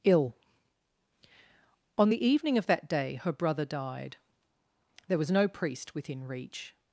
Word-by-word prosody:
Ill 155 - +5 1.6
On 210 0 +7
the 220 +2 +2
evening 285 0 +4
of 210 - +1
that 165 -4 +2
day 140 -5 -1
her 170 +6 -3
brother 155 0 -1
died. 135 - -8 0.9
There 185 -3 +1
was 155 +3 -1
no 200 +1 +5
priest 160 -9 -6
within 140 -3 -8
reach. 125 -1 -10
155 Hz, 140 wpm, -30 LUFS, 135-195 Hz, 1.6 s, On